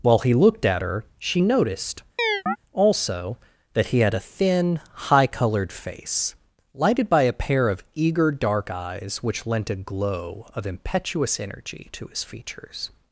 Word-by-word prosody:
While 115 -3 +6
he 125 -2 +3
looked 220 - +6
at 95 -1 +3
her, 95 +4 -4
she 175 - +1
noticed, 230 +9 +1 0.7
also, 185 - +2 0.4
that - - +2
he 125 - +2
had 110 -4 +4
a - - 0
thin, 175 - +1
high 140 -2 +5
coloured 110 -6 -1
face, - - -3 0.4
lighted 230 +2 +2
by 160 -4 +6
a 125 -2 +3
pair 130 -4 +1
of 95 -1 -3
eager 160 0 +3
dark 105 -7 -1
eyes 90 +2 -6
which 115 -1 -3
lent 115 -2 -2
a - - -2
glow 95 +1 -5
of 100 - -6
impetuous 90 -2 -2
energy - - -10
to - - -10
his - - -4
features. - - -10
115 Hz, 155 wpm, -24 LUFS, 100-165 Hz, 0.7 s, While